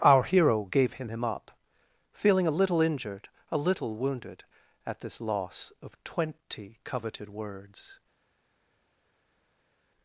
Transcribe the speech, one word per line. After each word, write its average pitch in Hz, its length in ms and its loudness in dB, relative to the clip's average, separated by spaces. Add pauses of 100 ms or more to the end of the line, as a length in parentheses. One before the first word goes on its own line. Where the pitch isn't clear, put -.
Our 160 200 8
hero 131 420 4
gave 127 280 2
him 117 180 -10
him 113 160 -4
up, - 260 -6 (600)
feeling 185 320 4
a 151 100 2
little 180 240 2
injured, 135 480 0 (240)
a 156 60 0
little 143 400 -2
wounded, 120 460 -4 (420)
at 117 160 -8
this - 180 -10
loss 104 600 -6
of - 220 -16
twenty 120 800 -8
coveted 110 440 -6
words. 101 720 -12 (2000)